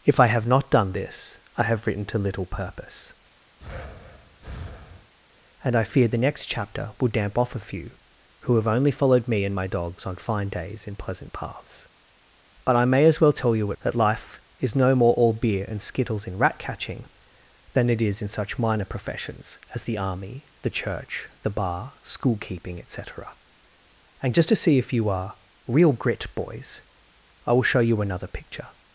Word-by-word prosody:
If 145 -2 +4
I 125 - +10
have 115 0 +1
not 135 +2 +3
done 95 -5 +4
this 95 -1 -5 0.2
I - - +3
have 115 -1 0
written 105 -2 -2
to 105 - -2
little 100 -3 -3
purpose, - - -8 2.5
and 120 - +1
I 115 - +4
fear 120 +3 +4
the 120 - -2
next 135 +6 +1
chapter 105 +2 -4
will 125 -3 +2
damp 105 -1 -2
off 125 0 +1
a 125 - -5
few 100 - -10 0.5
who 120 - +2
have 110 0 +2
only 130 +6 +4
followed 130 -3 +4
me 105 -4 +1
and 100 0 -2
my 95 0 -3
dogs 85 -1 -5
on 95 - -6
fine 100 +1 -3
days 100 +4 -8
in 105 - -9
pleasant 95 - -9
paths; - - -10 0.8
but 130 - +4
I 120 - +5
may 130 +4 +5
as 160 -1 +7
well 150 -2 +8
tell 120 -5 +1
you 105 -2 -1
that - - -1
life 110 -1 0 0.2
is 125 -5 -2
no 130 0 +5
more 120 -2 +6
all 115 -2 +5
beer 110 -4 -1
and 105 -2 -7
skittles 115 -4 0
in 95 - -8
rat - - +3
catching - - -7 0.7
than 120 -2 +3
it 115 -1 +2
is 105 +1 0
in 105 - -4
such 105 0 -3
minor 110 -4 +1
professions - - -7 0.2
as - - -4
the 115 -2 -3
Army, 95 +7 -6 0.2
the - - -2
Church, - - -5
the 110 - -2
Bar, 100 +5 -4
school 120 -5 0
keeping, 90 -2 -9
et - - -13
cetera; - - -8 0.8
and 130 -3 -1
just 170 +3 +5
to 220 - +7
see 155 -6 +6
if 125 +1 0
you 115 -3 +1
are 95 -1 -3 0.3
"real 155 +4 +6
grit," 120 - -2
boys, - - -4 0.6
I 120 - +4
will 125 - +5
show 125 - +4
you 115 -2 +3
another 95 -3 -4
picture. - - -11
115 Hz, 185 wpm, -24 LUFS, 100-125 Hz, 2.5 s, I